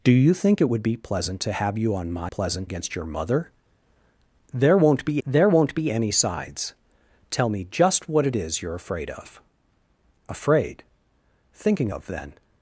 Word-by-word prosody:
"Do 125 - +7
you 130 +7 +7
think 200 +1 +2
it 155 - +4
would 115 -2 -1
be 115 +1 -1
pleasant 95 -4 -5
to 105 - -2
have 100 0 -2
you 110 -1 0
on 90 -3 -5
my 85 +1 -7
pleasant 95 0 -5
against 90 -2 -7
your 85 -3 -7
mother?" 100 - -3 1.0
"There 140 +9 +5
won't 150 -6 +4
be 150 -3 -1
there 150 +8 +5
won't 160 -7 +4
be 155 -2 -2
any 110 -1 -1
sides. 95 - 0 0.6
Tell 125 -3 +1
me 100 -3 -4
just 175 - +2
what 155 -2 +2
it 135 -4 -1
is 80 -5 -3
you're 85 -1 -7
afraid 90 - -8
of." - - -15 0.9
"Afraid?" - - 0 0.7
"Thinking 200 - 0
of, 100 - -9
then." - - -10
115 Hz, 175 wpm, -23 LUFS, 95-150 Hz, 1.0 s, Do